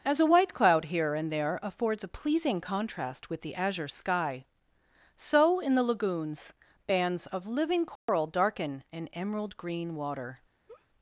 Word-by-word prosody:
As 285 +2 +1
a 320 - +7
white 350 +4 +6
cloud 165 -8 +6
here 160 -2 0
and 155 +1 -3
there 150 0 -1
affords 215 +1 -2
a - - -6
pleasing 300 - 0
contrast 195 -8 -5
with 165 -1 -6
the 155 - -8
azure 185 -4 -2
sky, 150 -5 -2 0.7
so 315 +5 +5
in 275 -7 +2
the 255 - +5
lagoons, 180 -10 -3 0.3
bands 180 -3 +1
of 190 0 -7
living 320 +8 0
coral 165 - -1
darken 160 -5 -1
an 165 -1 -9
emerald 210 +3 -5
green 170 -1 -6
water. 135 -3 -7
180 Hz, 150 wpm, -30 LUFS, 160-230 Hz, 0.7 s, a